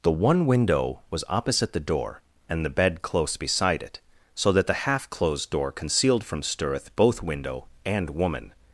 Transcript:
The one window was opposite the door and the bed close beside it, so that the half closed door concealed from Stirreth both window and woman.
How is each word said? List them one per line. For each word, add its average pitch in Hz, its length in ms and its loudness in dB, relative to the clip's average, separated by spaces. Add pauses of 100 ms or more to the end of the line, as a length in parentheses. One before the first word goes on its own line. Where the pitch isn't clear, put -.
The 85 80 4
one 139 360 2
window 82 540 2 (100)
was 80 180 -4
opposite 113 440 -2
the 87 60 -2
door 69 420 -4 (280)
and 80 160 -2
the 71 60 -2
bed 90 320 2
close - 340 -2
beside 85 460 0
it, - 180 -16 (340)
so - 200 2
that 92 120 6
the - 220 -2
half 139 220 -2
closed 78 400 -2
door 69 220 -2
concealed 120 520 0
from 76 180 -6
Stirreth - 540 -6
both 113 260 4
window 67 460 -6 (160)
and 95 260 -2
woman. 78 440 -4 (200)